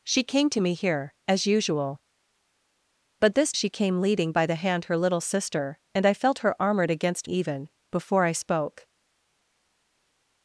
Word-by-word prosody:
"She 260 - +2
came 280 +4 +2
to 220 - 0
me 180 -1 +1
here, 155 -5 -2
as 190 -1 +2
usual. 160 -10 0 1.2
But 215 -1 +4
this 285 +1 +3
she 205 - 0
came 190 -3 -1
leading 190 -5 +1
by 165 -1 +3
the 170 0 -1
hand 175 0 -1
her 170 -2 -1
little 175 0 +1
sister, 160 -6 -3 0.2
and 195 +1 +2
I 200 - +6
felt 260 +5 +1
her 205 -4 +1
armored 190 -4 +2
against 175 +2 -2
even 155 -5 -4 0.2
before 185 +1 +1
I 165 -1 +2
spoke. 160 -2 -3
180 Hz, 160 wpm, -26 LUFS, 165-200 Hz, 1.2 s, I